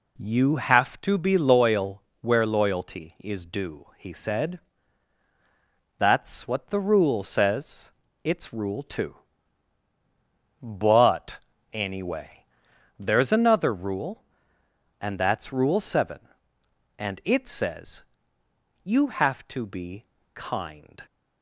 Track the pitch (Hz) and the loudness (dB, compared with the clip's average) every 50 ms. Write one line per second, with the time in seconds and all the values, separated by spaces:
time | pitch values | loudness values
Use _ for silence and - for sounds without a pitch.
0 | _ _ _ - - 104 113 123 131 139 156 131 - - 127 123 135 - - - | _ _ _ -12 -8 -2 0 2 2 2 2 -2 2 6 6 6 6 2 -10 -6
1 | - 196 202 190 160 190 190 180 151 131 127 123 120 113 110 101 98 98 98 - | -2 -2 -2 0 2 2 2 2 6 6 6 6 6 4 4 2 0 -4 -8 -14
2 | _ _ _ _ - 113 120 117 113 110 110 104 104 101 95 90 87 - - 87 | _ _ _ _ -2 2 2 2 2 2 2 2 2 2 0 -2 -4 -8 -12 -14
3 | 80 80 _ _ - 104 104 92 87 85 85 98 95 85 76 71 - - _ _ | -14 -14 _ _ -8 -8 -8 -8 -8 -8 -6 -6 -6 -6 -8 -12 -20 -20 _ _
4 | - 95 85 - - 110 107 110 143 170 175 175 _ _ _ _ _ _ _ _ | -14 -12 -10 -8 -6 -4 -4 -4 -4 -6 -8 -14 _ _ _ _ _ _ _ _
5 | _ _ _ _ _ _ _ _ _ _ _ _ _ _ _ _ _ _ _ _ | _ _ _ _ _ _ _ _ _ _ _ _ _ _ _ _ _ _ _ _
6 | 101 101 113 135 - - - - - - 123 131 _ _ - 202 190 202 214 202 | 4 4 4 2 0 -8 -10 -10 -6 -6 -6 -6 _ _ -4 -4 0 2 2 4
7 | 175 147 123 104 95 - - 120 104 98 104 127 147 - - - - - _ _ | 4 2 0 -2 -6 -4 2 2 2 2 2 -2 -8 -12 -18 -20 -20 -20 _ _
8 | _ _ _ _ _ 160 170 _ - - - 113 104 98 101 123 143 _ - - | _ _ _ _ _ -4 -4 _ -8 -12 -8 -6 -4 -4 -4 -6 -10 _ -6 -6
9 | 95 - - - _ _ _ _ _ _ _ _ _ _ _ _ _ _ _ _ | -6 -6 -8 -18 _ _ _ _ _ _ _ _ _ _ _ _ _ _ _ _
10 | _ _ _ _ _ _ _ _ _ _ _ _ 131 117 104 92 107 107 107 117 | _ _ _ _ _ _ _ _ _ _ _ _ -14 -14 -6 0 4 6 8 8
11 | 123 113 87 78 _ - - - _ _ _ _ _ _ - 110 101 95 95 95 | 8 8 4 2 _ -14 -18 -18 _ _ _ _ _ _ -8 -8 -6 -6 -6 -8
12 | 92 87 82 78 71 - - _ _ _ _ _ _ _ _ _ _ _ _ - | -6 -6 -8 -8 -10 -14 -20 _ _ _ _ _ _ _ _ _ _ _ _ -8
13 | 98 104 107 117 135 - 214 226 233 233 226 180 - 135 107 87 90 98 95 95 | -2 0 2 2 2 2 2 2 4 4 2 2 2 -2 -2 -2 -6 -6 -6 -6
14 | 113 170 226 _ _ _ _ _ _ _ _ _ _ _ _ _ _ _ _ _ | -6 -8 -10 _ _ _ _ _ _ _ _ _ _ _ _ _ _ _ _ _
15 | 101 104 98 92 95 95 110 - - - 135 131 131 139 170 208 - - - 156 | -8 -6 -4 0 0 0 0 0 -4 -8 -2 0 0 2 0 -2 -2 -2 -2 -2
16 | 120 - - - _ _ _ _ _ _ _ _ _ _ _ _ _ _ _ - | -2 -2 -6 -16 _ _ _ _ _ _ _ _ _ _ _ _ _ _ _ -8
17 | 104 101 95 - _ - 233 262 262 - - - 110 87 80 82 85 - - - | -6 -6 -6 -6 _ -2 -2 -2 -2 -6 -6 -4 -4 -6 -6 -10 -14 -14 -14 -14
18 | _ _ _ _ _ _ _ _ _ _ _ _ _ _ _ _ _ 180 220 269 | _ _ _ _ _ _ _ _ _ _ _ _ _ _ _ _ _ 0 0 0
19 | 294 262 - - 156 135 135 - - - - 131 117 98 - 92 87 87 92 107 | 0 0 0 0 0 0 0 -4 -14 -10 -8 -8 -8 -6 -8 -10 -8 -8 -12 -14
20 | _ _ _ _ _ _ _ - - - 123 104 87 78 76 76 73 - - - | _ _ _ _ _ _ _ -16 -8 -6 -6 -6 -6 -8 -12 -18 -20 -20 -20 -20
21 | - _ _ _ _ _ _ _ | -20 _ _ _ _ _ _ _